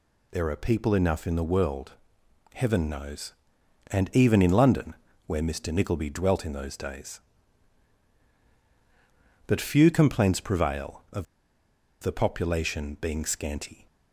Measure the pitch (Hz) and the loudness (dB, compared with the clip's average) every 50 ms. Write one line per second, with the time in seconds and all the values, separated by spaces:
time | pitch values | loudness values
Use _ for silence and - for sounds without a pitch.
0 | _ _ _ _ _ _ - 90 82 78 76 - - - 117 104 - 113 104 98 | _ _ _ _ _ _ -4 -4 -2 -2 -4 -4 -2 -2 -2 0 2 2 2 4
1 | 90 85 78 78 - 87 85 82 82 80 90 95 92 73 69 69 65 - - _ | 4 2 0 -2 -4 -4 -2 -2 -2 0 2 2 2 0 -2 -8 -12 -16 -20 _
2 | _ _ _ _ _ _ _ _ _ _ - - 131 113 110 92 80 76 76 69 | _ _ _ _ _ _ _ _ _ _ -6 -4 -2 0 0 0 0 -2 -4 -8
3 | 71 71 73 - - - _ _ _ _ _ _ _ _ _ _ _ - - 98 | -10 -12 -12 -14 -14 -18 _ _ _ _ _ _ _ _ _ _ _ -4 -2 -2
4 | 92 90 - 127 127 123 110 101 92 87 90 107 131 135 104 - - 78 76 _ | -2 2 4 4 6 6 6 6 6 6 6 6 6 4 4 2 -2 -10 -16 _
5 | _ _ _ _ _ - 90 78 80 82 80 - - 80 80 95 98 - 90 78 | _ _ _ _ _ -6 -4 -2 -2 -2 -4 -6 -6 -4 -2 -2 0 0 -2 -4
6 | 80 73 69 92 90 95 95 82 - 80 69 69 67 69 - - - 71 67 67 | -4 -6 -6 -2 0 0 0 0 -2 -8 -8 -8 -10 -12 -12 -12 -12 -12 -12 -12
7 | - - - - _ _ _ _ _ _ _ _ _ _ _ _ _ _ _ _ | -16 -18 -18 -20 _ _ _ _ _ _ _ _ _ _ _ _ _ _ _ _
8 | _ _ _ _ _ _ _ _ _ _ _ _ _ _ _ _ _ _ _ _ | _ _ _ _ _ _ _ _ _ _ _ _ _ _ _ _ _ _ _ _
9 | _ _ _ _ _ _ _ _ _ - 104 - - - - 143 151 170 165 - | _ _ _ _ _ _ _ _ _ -2 -2 -2 -2 0 4 6 6 6 6 6
10 | 156 123 - - 104 95 90 - - - 101 82 82 71 71 71 69 - - - | 2 4 4 2 2 2 2 0 -2 -4 0 0 0 0 -2 -6 -8 -12 -14 -18
11 | _ _ - 104 87 _ _ _ _ _ _ _ _ _ _ _ _ _ _ _ | _ _ -12 -12 -12 _ _ _ _ _ _ _ _ _ _ _ _ _ _ _
12 | - 95 - - 113 101 - - 90 85 85 82 80 - - 80 73 71 73 - | -6 -6 -2 0 -2 -2 0 -2 -2 -2 0 -2 -2 -4 -6 -6 -8 -8 -8 -6
13 | - 82 76 78 78 - - - - 76 73 73 - - - - _ _ _ _ | -6 -4 -4 -4 -4 -6 -6 -6 -6 -6 -6 -6 -8 -12 -18 -20 _ _ _ _
14 | _ _ | _ _